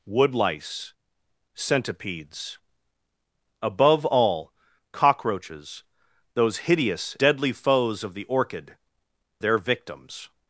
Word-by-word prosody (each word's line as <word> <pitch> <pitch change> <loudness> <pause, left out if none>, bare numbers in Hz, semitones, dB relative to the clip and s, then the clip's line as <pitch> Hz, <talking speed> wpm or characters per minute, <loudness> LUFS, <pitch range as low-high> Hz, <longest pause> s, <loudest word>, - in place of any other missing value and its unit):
Wood 130 +7 +2
lice, 90 -10 -3 0.6
centipedes, 80 -6 -4 1.0
above 150 +8 +4
all, 120 - +2 0.4
cockroaches, 75 -2 0 0.5
those 115 -4 0
hideous 170 -1 0
deadly 140 -1 +3
foes 120 -5 +1
of 105 -5 -9
the 100 - -9
orchid, 130 0 -3 0.6
their 110 +1 +1
victims. 90 - -6
115 Hz, 85 wpm, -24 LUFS, 95-135 Hz, 1.0 s, above